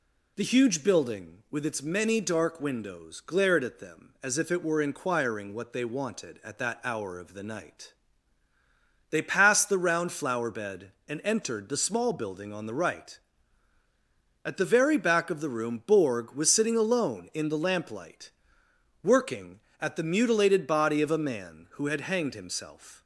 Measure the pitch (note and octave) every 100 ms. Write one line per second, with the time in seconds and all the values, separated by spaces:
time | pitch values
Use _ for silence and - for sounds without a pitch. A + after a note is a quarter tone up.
0 | _ _ _ - G3+ B3 C4+ D#3+ G3+ F3+
1 | B2 G#2 E2+ F2+ _ D3 D3 - C#3+ F#3+
2 | A3 A3+ E3+ E3 E3 E3 C#3+ B2 G2+ F2
3 | E2 - - E3+ F#3+ E3+ A#2+ - F#2 E2+
4 | - _ C3+ B2+ D#3 F3 D#3+ D#3 D3 C#3
5 | F#3 E3+ B2+ G#2+ G2+ G#2 A2+ C3 A#2+ B2+
6 | C3 F#2 F2 - A2 G2+ A#2+ A#2 B2+ A2+
7 | G2+ F2+ E2 F#2 G#2 A2 D#2 _ - _
8 | _ _ _ _ _ _ _ _ _ _
9 | _ D#3 D3+ F3+ G3+ G3+ - G3 F3 E3+
10 | F3 - C#3+ B2 A#2 A2 G#2 F#2+ F#2+ _
11 | - D3+ G3 A3 - G#2+ G2+ C#3 - A3+
12 | A#3+ F#3 G#2+ F#2 G#2 G#2 A2 B2 E3+ F2
13 | - - _ _ _ _ _ _ _ _
14 | _ _ _ _ D#3 - F3+ A#3 C#4 D4
15 | E3+ E3+ E3 D#3+ D3+ A#2 A#2 A#2 - G#3
16 | D3+ A#2+ A#2 C3 D#3 - A3+ A3+ A3 B3
17 | F#3+ G2+ F2 D#3 D#3 D3+ F3+ F#3 - G#2
18 | E2 - - _ _ _ _ _ _ _
19 | E3+ B3+ C4 A2 F2+ F#2+ _ _ D#3 -
20 | D#3+ F#3 A#3+ A3 G3+ G3 D#3 D#3 D3+ D3+
21 | D3+ D#3+ D3 A2 F2+ D#2+ F2 - C#3+ D3+
22 | - F#3 C#3+ A2+ F2+ - E2 D2 - -